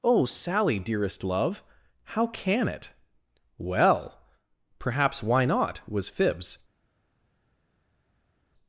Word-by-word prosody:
"Oh, 240 - +5
Sally 180 - +1
dearest 100 -1 -3
love 95 - -1 0.5
how 225 +2 +3
can 225 -1 0
it?" - - -8 0.6
"Well! - - +2 0.6
Perhaps 135 +2 0
why 125 +4 +3
not 130 - 0
was 100 -4 -2
fibs. 85 +1 -1
130 Hz, 90 wpm, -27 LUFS, -, 0.6 s, Oh